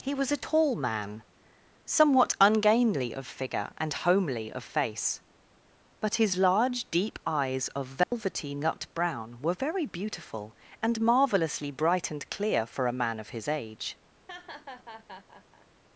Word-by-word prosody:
He 275 - -2
was 275 0 -1
a 290 -2 -1
tall 310 -6 +2
man, 110 -3 -4 0.6
somewhat 285 -5 +5
ungainly 210 - +5
of 135 -1 -8
figure 130 -7 -5
and 155 -1 -2
homely 145 - +1
of - - -7
face. - - -1 0.8
But 215 0 0
his 215 -5 +2
large, 225 +7 +2
deep 180 +6 0
eyes 130 -4 0
of 135 -2 -6
velvety 180 - -2
nut 155 +3 -2
brown 120 -9 -3
were 170 +4 0
very 310 - -2
beautiful 170 - -8 0.2
and 225 0 0
marvellously 200 - +2
bright 165 +3 +1
and 145 -1 -8
clear 205 - 0
for 125 +2 -3
a 125 +1 -2
man 115 -2 -1
of 110 0 -11
his 115 +4 -8
age. 115 -8 -4
170 Hz, 135 wpm, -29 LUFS, -, 0.8 s, somewhat